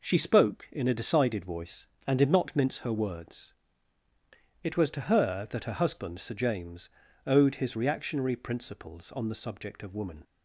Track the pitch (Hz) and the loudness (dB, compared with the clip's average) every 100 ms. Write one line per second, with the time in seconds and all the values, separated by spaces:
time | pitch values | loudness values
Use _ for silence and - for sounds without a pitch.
0 | - 165 - 214 110 - - - 123 117 | 2 0 6 6 6 0 -12 -2 0 0
1 | 110 156 127 110 90 85 85 - - _ | 2 4 4 0 -4 -6 -8 -14 -20 _
2 | - 131 139 180 - 143 131 - 123 107 | -2 2 6 4 2 0 0 -2 -4 -2
3 | 104 85 85 - - _ _ _ _ _ | -2 -4 -10 -18 -20 _ _ _ _ _
4 | _ _ _ _ _ _ 165 - 151 - | _ _ _ _ _ _ -4 0 0 0
5 | 139 220 113 92 104 - - 87 170 - | 2 4 4 -2 -4 -6 -6 -2 -2 -2
6 | 87 87 - 107 123 101 85 87 - _ | -8 -8 -10 -2 -2 -2 -8 -12 -16 _
7 | _ _ - 139 139 - 127 110 127 156 | _ _ 4 6 6 2 -4 0 -2 -2
8 | - 143 131 123 - 120 - - 80 85 | -4 -2 -2 -4 -4 -6 -6 -14 -14 -14
9 | - - 113 110 117 98 101 - 98 101 | -10 -4 -4 -4 -8 -8 -10 -10 -8 -6
10 | 98 78 - _ | -6 -8 -18 _